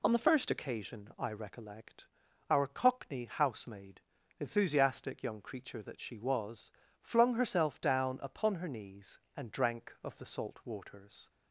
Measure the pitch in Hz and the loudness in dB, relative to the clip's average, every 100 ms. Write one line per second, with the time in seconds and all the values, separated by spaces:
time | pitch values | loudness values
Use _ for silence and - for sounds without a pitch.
0 | - 233 302 311 - 131 - 113 101 113 | 4 4 6 4 2 -2 -2 -4 -6 -12
1 | 101 - 127 107 104 - 107 104 - - | -14 -6 -6 -4 -8 -8 -12 -14 -16 -20
2 | - _ _ _ _ 143 139 - 247 - | -20 _ _ _ _ 2 2 4 4 4
3 | - 131 117 - 143 - - 104 98 98 | -8 -8 -6 2 2 2 -10 -12 -12 -18
4 | _ _ _ _ 139 208 190 143 135 - | _ _ _ _ 0 2 4 6 4 2
5 | 135 127 120 107 - 127 - 120 107 - | -8 -6 -6 -6 -10 -12 -8 -10 -10 -12
6 | - 110 120 127 104 117 - _ _ _ | -12 -6 0 0 -2 -10 -16 _ _ _
7 | - 226 247 226 240 180 156 - 131 131 | 0 6 6 4 2 2 2 2 2 2
8 | 131 131 139 - 214 180 170 117 98 98 | 0 -2 -8 0 0 0 -4 -6 -8 -14
9 | 98 - _ - 120 - 123 117 - - | -16 -20 _ -10 -8 0 0 0 -12 -12
10 | 113 - 127 - 107 - - 107 - 101 | -12 -10 -10 -6 -6 -8 -8 -8 -8 -18
11 | 101 - - _ _ | -18 -18 -20 _ _